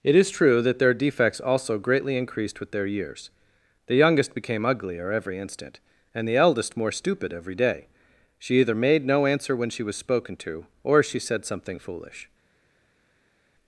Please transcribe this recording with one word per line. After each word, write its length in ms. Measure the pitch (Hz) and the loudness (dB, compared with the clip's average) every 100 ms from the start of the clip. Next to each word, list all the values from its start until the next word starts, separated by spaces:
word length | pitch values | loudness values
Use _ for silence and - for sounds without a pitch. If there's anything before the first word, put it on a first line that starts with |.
It 120 | 131 | 6
is 160 | 165 190 | 4 4
true 320 | - 151 120 | 4 4 6
that 160 | 120 123 | 2 4
their 160 | 127 | 2
defects 440 | 117 143 131 113 - | 4 -2 2 0 2
also 380 | 131 131 - 107 | -2 -2 0 -4
greatly 400 | 120 135 139 131 | 0 0 0 -4
increased 420 | 123 - 107 - | -4 -4 -6 -6
with 120 | 101 | -8
their 160 | 104 98 | -4 -4
years. 420 | 104 80 - - _ _ _ _ _ | -4 -8 -12 -20 _ _ _ _ _
The 100 | - | 0
youngest 400 | 123 160 151 120 | 4 6 4 0
became 300 | - - 110 | -6 -6 -2
uglier 480 | 113 123 95 85 90 | -2 -2 -4 -8 -4
every 260 | 107 98 92 | -4 -4 -8
instant, 420 | 98 - 67 - _ _ _ | -10 -12 -16 -18 _ _ _
and 120 | 113 113 | -6 0
the 120 | 120 | 4
eldest 400 | 175 120 104 - | 4 4 -4 -4
more 140 | 110 | -4
stupid 420 | - - 101 92 | -2 -4 -4 -6
every 220 | 85 90 92 | -8 -10 -2
day. 320 | 123 76 - _ _ _ _ _ | 0 -2 -12 _ _ _ _ _
She 240 | - 127 | 0 2
either 140 | 117 110 | 4 2
made 280 | 127 156 | 2 2
no 220 | 131 139 139 | 2 2 2
answer 320 | 143 - 127 | 0 -2 -4
when 120 | 117 | -4
she 140 | - | -4
was 140 | 107 - | -8 -8
spoken 400 | - 123 117 92 | -2 -2 -2 -12
to, 280 | - 80 - _ | -10 -10 -14 _
or 200 | - 147 | 2 2
she 160 | - 123 | 2 -4
said 260 | - 110 - | -4 -6 -4
something 340 | 98 - 92 | -10 -8 -12
foolish. 500 | - 87 - - - _ _ _ _ _ _ _ _ _ _ _ _ _ | -10 -12 -14 -18 -20 _ _ _ _ _ _ _ _ _ _ _ _ _